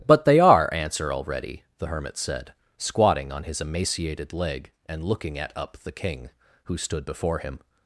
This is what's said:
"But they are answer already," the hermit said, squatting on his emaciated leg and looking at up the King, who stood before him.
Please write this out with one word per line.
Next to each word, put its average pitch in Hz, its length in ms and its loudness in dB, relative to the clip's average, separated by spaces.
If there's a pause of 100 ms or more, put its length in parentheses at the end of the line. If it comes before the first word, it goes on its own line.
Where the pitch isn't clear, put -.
"But 151 200 6
they 147 140 8
are 120 340 6
answer 76 400 -2
already," 67 500 -6 (140)
the - 100 -6
hermit 76 300 -6
said, - 360 -8 (240)
squatting 78 560 2
on 71 100 -8
his - 180 -8
emaciated 80 720 -4
leg 82 380 -4 (160)
and 80 160 -8
looking 82 340 -4
at 71 200 -8
up 71 220 -10
the - 120 -12
King, 69 400 -8 (340)
who 90 120 -4
stood 76 300 -6
before 82 340 -4
him. 69 200 -10 (260)